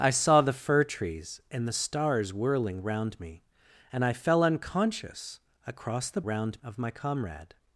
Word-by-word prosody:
I 135 - +7
saw 150 +4 +8
the 135 -1 +2
fir 145 +3 +3
trees 80 - -7
and 120 -2 -3
the - - -4
stars 120 -5 0
whirling 110 -4 -1
round 110 +1 -4
me, 85 -2 -14 0.5
and 125 -1 0
I 120 - +2
fell 165 +7 +4
unconscious 195 +7 -2 0.3
across 125 +3 -5
the - - -3
round 110 0 -4
of 115 -3 -13
my 120 -2 -4
comrade. 115 - -6
125 Hz, 165 wpm, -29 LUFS, 110-145 Hz, 0.5 s, saw